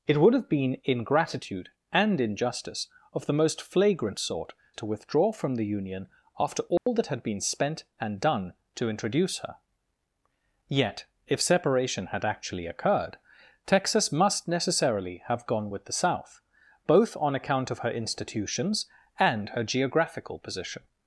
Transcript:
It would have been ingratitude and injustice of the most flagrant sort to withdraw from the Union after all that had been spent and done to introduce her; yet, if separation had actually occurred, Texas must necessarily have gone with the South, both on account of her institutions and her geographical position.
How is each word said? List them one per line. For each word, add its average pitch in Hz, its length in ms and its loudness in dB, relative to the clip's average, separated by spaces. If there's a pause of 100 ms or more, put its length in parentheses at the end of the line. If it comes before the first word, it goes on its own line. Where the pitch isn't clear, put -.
It 147 120 4
would 202 140 8
have 254 160 0
been 135 340 2
ingratitude 127 840 0 (220)
and 196 280 4
injustice 117 680 -2 (260)
of 151 120 -4
the 147 120 2
most 160 240 2
flagrant 180 580 2
sort 82 340 -4 (220)
to - 100 -8
withdraw 147 460 2
from 139 220 -4
the 113 120 0
Union 95 420 -4 (300)
after - 260 -2
all 233 300 0
that 220 120 0
had 123 160 -6
been 104 180 -4
spent - 440 -4 (160)
and 107 200 -6
done 110 340 0 (220)
to 120 140 -2
introduce 117 480 -2
her; - 180 -12 (1120)
yet, 131 380 0 (200)
if 139 140 0
separation 131 680 0
had 101 180 -4
actually 95 400 -6
occurred, 113 520 -2 (480)
Texas - 460 2
must 185 340 2
necessarily 117 800 0
have 117 180 -2
gone 107 240 -2
with 101 160 -8
the - 80 -10
South, - 480 -2 (480)
both 190 280 6
on 143 200 0
account 131 340 -2
of 120 100 -6
her 117 100 -2
institutions 117 960 -4 (340)
and 117 300 2
her 120 120 -2
geographical 131 800 -2
position. - 420 -10 (240)